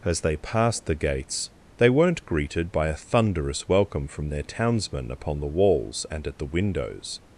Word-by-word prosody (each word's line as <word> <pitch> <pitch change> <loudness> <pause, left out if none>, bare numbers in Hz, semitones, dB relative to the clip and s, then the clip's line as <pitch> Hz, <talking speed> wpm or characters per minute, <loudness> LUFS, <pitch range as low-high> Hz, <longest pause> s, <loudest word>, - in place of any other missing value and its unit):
As 85 0 0
they 80 -2 +1
passed 115 +7 +1
the 80 - 0
gates 70 -2 -2 0.3
they 120 - +9
weren't 165 +6 +4
greeted 85 +2 -2
by 80 0 +1
a 80 - -2
thunderous 85 - 0
welcome 90 -7 +2
from 75 0 -7
their 75 0 -4
townsmen 95 - -2
upon 75 +3 -5
the 75 - -5
walls 95 +7 +2
and 75 -1 -7
at - - -8
the - - -5
windows. 90 +3 -3
80 Hz, 180 wpm, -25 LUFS, 75-105 Hz, 0.3 s, they